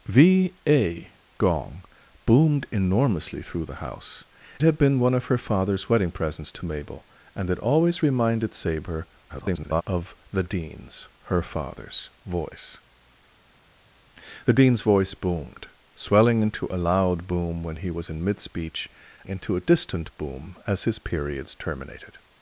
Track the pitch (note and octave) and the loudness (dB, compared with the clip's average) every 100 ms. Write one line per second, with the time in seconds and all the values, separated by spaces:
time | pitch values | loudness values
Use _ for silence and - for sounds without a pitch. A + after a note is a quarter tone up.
0 | - G#2 F3 F#3 F3+ - - D3 F#2 E2+ | 4 6 8 6 2 -2 2 4 2 -2
1 | - _ _ _ G2 D#2 G1+ D#2 - _ | -12 _ _ _ 2 2 -4 -14 -18 _
2 | _ _ - A#2+ D#3+ D3 - G#2+ F#2 G2 | _ _ 4 6 6 2 -2 0 2 2
3 | C#3 F2 - C#2+ - E2+ D2+ C2 B1+ G1+ | 2 0 -4 -8 -6 -6 -6 -8 -10 -10
4 | - - - _ - - D#3+ D#3 C#3 C3+ | -14 -16 -18 _ -20 2 2 4 2 4
5 | B2 B2+ - B2 - G2+ F#2+ G2 - A#2 | 2 2 0 -2 2 0 2 -2 2 2
6 | F2+ - D#2 D2 D2 - E2+ D2+ D2 C#2+ | 2 0 -4 -4 -10 -8 -6 -6 -8 -14
7 | - - - - F2+ F2+ A2+ D3+ E3+ E3+ | -16 -20 -14 -6 -2 0 2 4 2 2
8 | D3 B2+ A2+ A2+ A2 - F2 D#2+ E2 D#2+ | 0 2 2 0 -2 -2 -2 -2 -4 -6
9 | - _ _ C#2 - E2+ - D#2+ - F2+ | -8 _ _ -8 -4 -4 0 -2 0 -4
10 | F2 - - G2 F2 F#2 D#2 D2 C2 - | -4 -16 -6 -4 -2 -4 -6 -12 -14 -14
11 | - _ - F2 - E2 C#2 - G#1 - | -16 _ -2 -2 -2 -6 -8 -10 -10 -10
12 | - _ - F2 D2+ - - - _ _ | -12 _ -6 -4 -6 -10 -14 -14 _ _
13 | _ _ _ _ _ _ _ _ _ _ | _ _ _ _ _ _ _ _ _ _
14 | _ - - - - A#2 C3 A#2 A2 G2+ | _ -20 -20 -4 2 6 6 6 4 4
15 | F#2+ - F#2 F2 B1+ - - _ _ - | 4 -2 -2 -2 -6 -16 -20 _ _ -14
16 | - G#2 A#2 A#2 G#2+ - - F2+ E2+ F#2 | 2 6 6 4 0 -2 -4 -2 2 2
17 | F#2+ F2 F2+ F2+ F2 E2+ E2 D#2 F2+ E2 | 2 0 -2 -2 -2 -4 -6 -6 -6 -6
18 | E2 D#2+ F2+ G#2 - - D#2+ - - - | -6 -2 -2 -2 -6 -6 -6 -8 -12 -16
19 | - - - F#2+ - F2+ - E3+ - E2+ | -20 -20 -10 -8 -2 -2 2 2 2 -6
20 | D#2 - D2+ C2+ E2 F2+ - G2 - G#2+ | -6 -8 -10 -8 -12 -12 -4 -2 -2 -4
21 | - D#2+ D2 C#2 C2 - - C#2 C2+ - | -6 -4 -4 -6 -8 -8 -8 -8 -10 -14
22 | - - _ _ | -18 -20 _ _